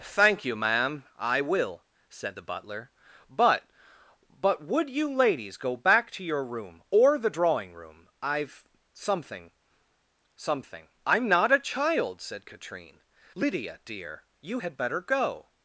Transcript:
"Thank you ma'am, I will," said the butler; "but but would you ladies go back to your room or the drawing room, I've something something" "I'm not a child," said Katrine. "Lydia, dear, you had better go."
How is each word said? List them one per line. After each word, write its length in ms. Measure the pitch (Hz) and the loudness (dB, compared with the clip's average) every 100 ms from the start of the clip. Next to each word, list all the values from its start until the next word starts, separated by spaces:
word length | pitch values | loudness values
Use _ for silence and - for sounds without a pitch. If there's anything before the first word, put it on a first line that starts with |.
"Thank 400 | - - 208 190 | -6 4 4 4
you 120 | 131 | -2
ma'am, 500 | 110 110 117 131 151 131 | -2 2 2 0 -4 -14
I 260 | - 117 131 | -8 -2 0
will," 440 | 143 190 110 - _ _ _ | 2 0 0 -6 _ _ _
said 260 | - 104 | -10 -10
the 80 | 95 | -10
butler; 500 | 87 90 98 104 120 _ - - _ | -10 -10 -8 -12 -12 _ -20 -20 _
"but 400 | 131 226 117 _ _ - - - _ _ | 2 4 4 _ _ -20 -20 -20 _ _
but 340 | _ 196 180 | _ 0 0
would 260 | 151 269 294 | 0 0 0
you 240 | 254 302 | -2 -2
ladies 440 | 262 247 147 101 - | 2 2 2 -6 -6
go 180 | 131 | -4
back 340 | 123 185 220 233 | 0 4 4 2
to 120 | - | -10
your 220 | 180 147 | -4 -4
room 380 | 127 120 98 82 _ | -4 -8 -10 -18 _
or 300 | 208 262 294 | 6 6 4
the 100 | 220 | -2
drawing 440 | 156 170 131 92 | 2 2 2 -2
room, 360 | 85 80 78 85 _ | -14 -16 -18 _ _
I've 480 | 139 147 143 - _ _ _ | -4 -2 -4 -10 _ _ _
something 580 | - - 185 - 95 85 _ _ _ _ _ _ _ _ | -8 -2 -2 -4 -14 -16 _ _ _ _ _ _ _ _
something" 520 | _ - 143 - 82 80 _ | _ -4 -4 -6 -18 -20 _
"I'm 220 | - 190 247 | 0 2 4
not 240 | 175 226 | 4 6
a 80 | 269 | 2
child," 600 | - 262 294 320 107 92 | 0 -2 0 0 -2 -6
said 240 | - 101 | -12 -12
Katrine. 560 | - 107 - 92 82 87 _ _ _ | -14 -18 -14 -14 -16 _ _ _ _
"Lydia, 460 | 180 277 180 92 82 - | -4 -4 -2 -8 -12 -12
dear, 380 | 104 82 78 _ _ | -12 -10 -14 _ _
you 200 | 147 247 | -10 -8
had 180 | 175 139 | -8 -6
better 240 | 123 160 | -4 -4
go." 480 | 180 269 202 87 - _ | -2 -2 -2 -4 -14 _